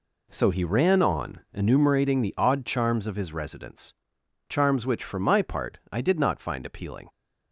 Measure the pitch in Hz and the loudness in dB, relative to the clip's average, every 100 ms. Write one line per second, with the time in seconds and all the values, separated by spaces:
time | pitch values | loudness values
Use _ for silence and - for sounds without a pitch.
0 | _ _ _ - 113 87 85 104 170 190 | _ _ _ 0 2 2 0 2 4 4
1 | 127 78 53 90 _ 98 101 135 147 139 | 4 0 -4 -12 _ -2 2 4 4 4
2 | 139 135 104 - 110 139 127 127 117 117 | 2 0 0 2 0 0 -2 0 2 0
3 | 104 101 90 80 73 73 57 - - _ | -2 -4 -4 -4 -6 -8 -12 -12 -14 _
4 | _ _ _ _ _ - 143 135 120 113 | _ _ _ _ _ 0 2 2 0 -4
5 | - 95 104 202 - 78 60 - _ 120 | -4 -2 2 2 0 -4 -6 -10 _ -4
6 | 143 175 127 78 - 67 65 - 82 52 | -2 0 0 -2 -6 -6 -8 -10 -10 -10
7 | 50 _ _ _ _ | -16 _ _ _ _